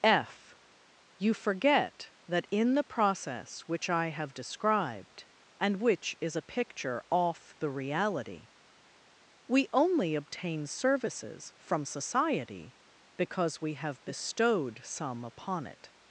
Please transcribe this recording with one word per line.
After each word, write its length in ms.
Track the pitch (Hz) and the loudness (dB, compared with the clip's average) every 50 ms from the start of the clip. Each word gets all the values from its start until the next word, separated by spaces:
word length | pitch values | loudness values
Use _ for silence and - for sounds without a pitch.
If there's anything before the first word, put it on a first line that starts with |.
| - | 6
F. 520 | 220 208 160 113 - - - - - - - - - - - - - - - - - - | 6 6 6 2 -2 -12 -20 -20 -20 -20 -20 -20 -20 -20 -20 -20 -20 -20 -20 -20 -20 -8
You 160 | - 190 220 214 | 0 2 2 2
forget 760 | - - 220 190 185 214 285 - 233 127 85 - - - - - - - | 2 0 -2 0 4 4 6 6 6 4 0 -6 -14 -18 -18 -18 -20 -6
that 200 | - 175 175 - - | -2 -2 -2 0 2
in 240 | 202 208 226 247 262 | 2 4 4 4 4
the 100 | 285 294 | 2 0
process 760 | - - 240 214 196 190 - - 156 127 110 - - - - | 0 2 4 4 4 4 0 -4 -6 -6 -6 -8 -10 -14 -14
which 280 | - - 165 165 - - | -6 -4 -4 -2 0 0
I 180 | 175 165 165 | 2 2 0
have 260 | 165 147 156 156 139 - | 0 -2 -4 -6 -6 -6
described, 920 | - 123 - - - - 214 214 208 175 131 117 101 90 - - - - - - - - - - - | -10 -10 -10 -8 0 2 2 4 4 2 -2 -4 -8 -12 -16 -20 -20 -20 -20 -20 -20 -20 -20 -4 0
and 220 | 180 202 202 185 | 0 0 2 2
which 340 | 226 247 190 - - - - _ | 4 4 4 4 0 -8 -6 _
is 160 | - 165 - | -4 -2 -2
a 60 | 165 | -4
picture 640 | - - - 247 240 - - - - 135 123 113 - - | -6 -4 -4 -4 -4 -4 -6 -6 -4 -4 -4 -4 -2 0
off 420 | - 180 175 170 160 - - - - - | 2 2 2 0 -2 -6 -14 -20 -8 -6
the 100 | 160 147 | -4 -4
reality, 800 | 131 139 135 139 143 165 202 214 185 139 - 110 95 78 - - - - - - - - - - - - - - - - - - - - _ | -4 -4 -4 -2 0 0 0 0 0 -2 -4 -6 -10 -14 -16 -20 -20 -20 -20 -20 -20 -20 -20 -20 -20 -20 -20 -20 -20 -20 -20 -20 -20 -20 _
we 200 | - 240 - 180 - | 2 2 2 2 4
only 440 | - 254 311 370 381 302 196 160 151 | 4 4 4 6 4 2 2 2 0
obtain 500 | 147 147 - - - - 175 160 156 147 | 0 -2 -6 -10 -6 -4 -4 -2 -2 -4
services 880 | 147 - - - 262 277 269 - - - - - 107 - - - - - | -6 -6 0 2 2 2 2 0 -4 -6 -6 -12 -12 -12 -12 -16 -18 -20
from 280 | - - - 175 156 147 | -20 -4 -2 -2 -2 -2
society 920 | - - 143 - - - 247 302 330 269 156 120 - 104 90 78 - - - - - - - - - - | -4 -8 -8 -8 -2 0 2 2 2 0 -2 -2 -6 -10 -12 -12 -16 -20 -20 -20 -20 -20 -20 -20 -20 -4
because 440 | - 180 - - 185 175 165 - - | -4 -4 -2 0 0 0 0 0 -2
we 140 | 160 156 151 | -6 -6 -4
have 280 | 131 156 151 139 - - | -4 -4 -6 -6 -6 -10
bestowed 760 | - - - - - - - 226 240 226 185 143 123 110 - - | -12 -10 -8 -8 -6 0 2 2 4 4 2 0 -2 -6 -10 -14
some 400 | - - - 165 135 123 120 120 | -12 -8 -6 -6 -6 -6 -6 -8
upon 440 | 117 - - - - 190 170 135 | -10 -12 -10 -6 -4 -4 -4 -4
it. 240 | 87 - - - - - - - - | -8 -12 -16 -20 -20 -20 -20 -20 -20